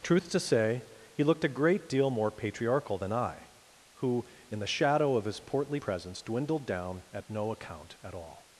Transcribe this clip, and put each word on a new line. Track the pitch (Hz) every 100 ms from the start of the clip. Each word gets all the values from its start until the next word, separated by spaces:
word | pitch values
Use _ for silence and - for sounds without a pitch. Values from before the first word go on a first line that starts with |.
Truth | - 175 -
to | 185
say, | - 123 110 123 - - -
he | -
looked | 147 160
a | 160
great | 127 156 196 -
deal | 135 139
more | 120 107
patriarchal | - 107 - 117 135 - 98
than | 95
I, | 113 107 - - - - - -
who, | - 127 123 - - -
in | 107
the | 101
shadow | - 147 147 147
of | 123
his | 104 -
portly | - 135 143
presence, | 143 - 90 90 90
dwindled | - 113 143 156 123
down | 92 90 92 -
at | 101 -
no | 107 107
account | 107 - 82 78 -
at | 98
all. | 90 80 - -